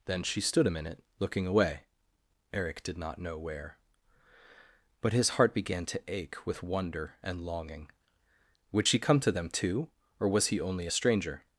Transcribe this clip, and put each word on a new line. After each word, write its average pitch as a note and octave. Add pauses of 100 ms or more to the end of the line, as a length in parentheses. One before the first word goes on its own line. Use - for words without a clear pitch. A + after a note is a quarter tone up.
Then F#2
she -
stood C#3+
a F#2+
minute, D#2+ (160)
looking G2
away, F2+ (720)
Eric F2+
did E2+
not D#2+
know E2+
where. D#2 (1200)
But A2
his A#2+
heart A#2
began F2+
to -
ache F2
with -
wonder F2+
and F2+
longing. D#2+ (800)
Would G#2
she A#2+
come D3
to A2
them E2+
too G#2 (300)
or G2+
was G2+
he G#2
only F#2
a E2+
stranger? F#2+ (140)